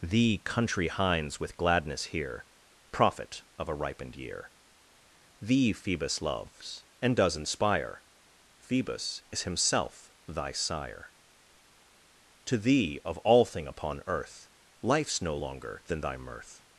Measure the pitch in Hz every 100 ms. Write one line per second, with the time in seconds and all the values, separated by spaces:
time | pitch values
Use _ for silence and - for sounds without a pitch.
0 | 85 110 117 98 - - 117 - 82 -
1 | 95 82 73 - 76 - 85 85 73 69
2 | - 82 67 58 - _ _ _ _ -
3 | 110 - - - - - 82 73 71 67
4 | 64 67 62 50 - - _ _ _ -
5 | _ _ - _ 104 135 120 - - 85
6 | 73 - 76 58 50 - - - - _
7 | 123 117 92 78 76 - 107 92 58 50
8 | - _ _ _ _ _ - 131 - 58
9 | - - - - - 85 - 123 64 -
10 | - - - 80 69 - - 80 65 50
11 | - _ _ _ _ _ _ _ - _
12 | _ _ _ _ - 117 113 139 90 71
13 | - 85 104 123 110 92 71 - 78 71
14 | - 82 - - - _ _ _ 107 147
15 | 147 - 85 73 69 67 60 50 - 80
16 | 73 65 64 58 - - -